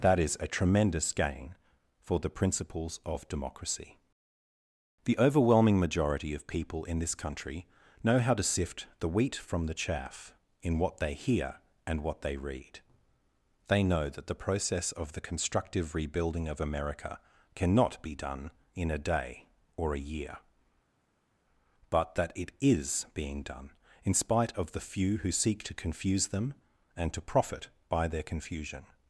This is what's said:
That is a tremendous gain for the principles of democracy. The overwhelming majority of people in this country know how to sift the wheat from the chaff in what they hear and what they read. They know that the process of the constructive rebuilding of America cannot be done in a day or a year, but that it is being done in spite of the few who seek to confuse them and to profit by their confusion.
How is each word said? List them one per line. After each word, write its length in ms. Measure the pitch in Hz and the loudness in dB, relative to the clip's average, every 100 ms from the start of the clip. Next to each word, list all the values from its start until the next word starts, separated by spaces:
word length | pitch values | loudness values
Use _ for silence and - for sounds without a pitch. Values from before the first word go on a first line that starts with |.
That 180 | 95 90 | 6 6
is 160 | 78 - | 4 0
a 80 | 80 | -4
tremendous 640 | - 90 101 107 80 - | 2 6 6 6 2 -2
gain 400 | - 76 71 80 - _ _ _ _ | 0 -2 -2 -12 -16 _ _ _ _
for 200 | - 85 | -2 0
the 100 | - | 0
principles 720 | - 95 - 87 85 82 - | 0 0 0 -6 -6 -6 -8
of 220 | 82 73 - | -6 -6 -4
democracy. 720 | 76 67 - - - - - _ _ _ _ _ _ _ _ _ _ | -6 -6 -8 -8 -8 -10 -20 _ _ _ _ _ _ _ _ _ _
The 140 | - 110 | 0 4
overwhelming 600 | 131 143 120 113 113 98 | 6 6 8 8 8 6
majority 540 | 85 85 73 71 76 | 4 2 0 0 -2
of 140 | 73 - | -6 -4
people 380 | 87 80 82 | -6 -4 -6
in 120 | 80 82 | -4 -2
this 160 | 82 | -2
country 540 | - 78 71 67 73 - _ - - | -4 -6 -8 -8 -10 -12 _ -20 -2
know 140 | 113 123 | 2 4
how 160 | 120 | 4
to 80 | 110 | 2
sift 460 | 92 - 85 - - _ | 2 0 -2 -6 -16 _
the 120 | 87 | 0
wheat 240 | 92 131 | 2 0
from 320 | - - 85 80 | -2 -4 -2 -2
the 80 | |
chaff 580 | 78 - 78 65 - - _ _ _ | -4 -4 -4 -6 -14 -20 _ _ _
in 160 | 87 80 | -2 2
what 180 | 90 - | 0 0
they 160 | 78 | -4
hear 440 | 71 - 110 67 - _ _ | -2 0 0 0 -8 _ _
and 160 | - 78 | -4 -2
what 200 | 76 76 | -2 -4
they 140 | 73 | -6
read. 440 | 69 69 65 67 - _ _ _ _ _ _ _ _ - | -4 -6 -10 -12 -20 _ _ _ _ _ _ _ _ 2
They 160 | 101 | 4
know 260 | 95 85 73 | 6 4 2
that 160 | 67 | -4
the 160 | - 85 | -8 -4
process 500 | - 98 - 85 - | -2 0 0 -2 -2
of 200 | - 76 | -6 -8
the 100 | - | -8
constructive 720 | - 85 - 104 - 95 80 | -6 -4 0 -2 0 -4 -2
rebuilding 540 | 82 76 82 85 85 78 | -4 -2 -2 -2 -2 -4
of 120 | 76 | -4
America 600 | 76 73 73 - - - _ _ _ | -4 -2 -4 -6 -10 -12 _ _ _
cannot 460 | - 87 107 120 - | -2 4 4 4 -2
be 140 | 80 | -10
done 340 | 71 69 67 71 _ _ | -8 -8 -8 -10 _ _
in 160 | - 82 | -4 -2
a 140 | 76 | -2
day 460 | 76 78 62 - - _ _ - | 0 -2 -2 -14 -20 _ _ -4
or 160 | 80 | -2
a 120 | 71 | -2
year, 320 | 71 78 69 - _ _ _ _ _ _ _ _ _ _ _ _ _ _ _ | -4 -8 -8 -12 _ _ _ _ _ _ _ _ _ _ _ _ _ _ _
but 240 | 82 80 - | 0 2 -2
that 160 | 85 | -4
it 160 | - 87 _ | -4 -8 _
is 460 | 139 90 67 - - | 4 4 2 -6 -6
being 300 | - 71 71 | -8 -6 -6
done 260 | 71 67 69 _ _ - | -8 -12 -16 _ _ -6
in 140 | 98 92 | 0 0
spite 360 | - 113 117 - | 2 2 2 -2
of 140 | 85 | -4
the 160 | - - | -6 -8
few 300 | - 95 104 | 0 0 2
who 120 | 98 | 0
seek 320 | - 117 104 | 0 0 0
to 140 | - - | -6 -6
confuse 520 | 85 - 98 95 - | -6 -2 0 2 0
them 280 | 98 123 - _ _ _ - | -2 -4 -8 _ _ _ -4
and 180 | 82 | -4
to 80 | - | -4
profit 460 | - 139 - 73 - _ _ | 0 0 0 -8 -12 _ _
by 200 | 82 82 | 0 0
their 160 | 80 | -2
confusion. 640 | - 80 - 82 73 67 - _ | -4 -6 -6 -10 -8 -12 -18 _